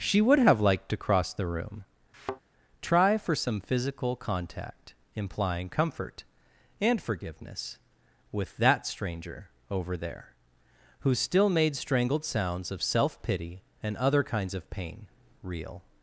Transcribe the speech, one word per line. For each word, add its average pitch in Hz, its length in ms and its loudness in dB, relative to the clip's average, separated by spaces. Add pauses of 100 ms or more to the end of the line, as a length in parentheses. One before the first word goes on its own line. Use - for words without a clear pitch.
She - 160 2
would 254 200 6
have 175 200 6
liked 98 300 4
to 107 80 -2
cross 95 340 0
the 98 140 -4
room, 90 400 -6 (960)
try 190 360 4
for 175 160 -2
some 110 280 -2
physical 127 560 -2
contact - 800 -6 (200)
implying 92 560 -2
comfort - 540 -4 (560)
and 226 200 2
forgiveness - 760 -8 (540)
with 101 240 -4
that 123 320 4
stranger 85 640 -8 (200)
over 90 260 -2
there 80 380 -8 (680)
who 135 120 4
still 190 340 2
made 160 280 2
strangled 131 500 0
sounds 92 460 -2
of 90 100 -6
self - 400 0
pity 87 400 -4 (220)
and 107 140 -2
other 139 260 2
kinds 95 320 -4
of 90 160 -6
pain, 87 340 -8 (340)
real. 90 440 -8 (180)